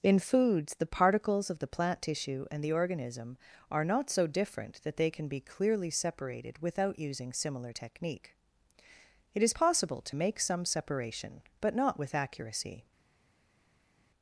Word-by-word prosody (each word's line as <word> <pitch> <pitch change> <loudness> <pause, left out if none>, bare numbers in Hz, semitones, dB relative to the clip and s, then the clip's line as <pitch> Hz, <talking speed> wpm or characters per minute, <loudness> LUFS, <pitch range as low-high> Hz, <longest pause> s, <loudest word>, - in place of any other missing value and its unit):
In 195 0 +8
foods 200 - +4
the 165 - -2
particles 200 +2 +4
of 170 - -6
the 140 - -4
plant 175 +5 -1
tissue 140 -3 -3
and 150 0 -6
the 150 - 0
organism 130 -8 -2 0.3
are 155 0 +1
not 255 - +1
so 185 -2 +4
different 190 +6 -3
that 150 -1 -5
they 160 0 +3
can 155 -1 -7
be 140 -1 -5
clearly 195 +4 0
separated 140 -5 -3
without 190 +4 -1
using 135 -5 -6
similar 130 -3 -3
technique. 115 +6 -9 1.0
It 205 - +1
is 230 0 +7
possible 225 - +3
to 140 - -7
make 185 +8 0
some 175 -1 +1
separation, 140 -9 -3 0.2
but 215 +1 +1
not 260 - +3
with 145 0 -4
accuracy. 120 -6 -4
160 Hz, 150 wpm, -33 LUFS, 140-195 Hz, 1.0 s, In